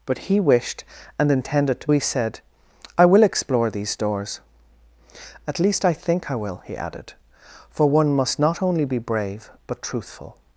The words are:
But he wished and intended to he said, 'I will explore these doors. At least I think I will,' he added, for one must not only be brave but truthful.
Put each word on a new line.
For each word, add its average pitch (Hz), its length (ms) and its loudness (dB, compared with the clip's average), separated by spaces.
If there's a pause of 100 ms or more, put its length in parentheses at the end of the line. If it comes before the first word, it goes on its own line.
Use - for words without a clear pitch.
But 131 120 -2
he 202 220 0
wished 139 440 2 (360)
and 147 120 4
intended 139 500 0
to - 100 -4
he 147 80 4
said, 117 420 -4 (580)
'I 175 80 8
will 202 160 8
explore 117 480 0
these 101 260 -6
doors. 101 440 -4 (1040)
At 143 120 -6
least 196 260 0
I 175 80 4
think 170 380 -4
I 135 40 -2
will,' 104 300 -6
he 104 120 -10
added, - 360 -10 (580)
for 147 180 2
one 151 240 4
must 135 260 0
not 151 220 0
only 175 240 0
be 131 140 -2
brave 107 520 -4 (160)
but - 160 -8
truthful. - 540 -10 (200)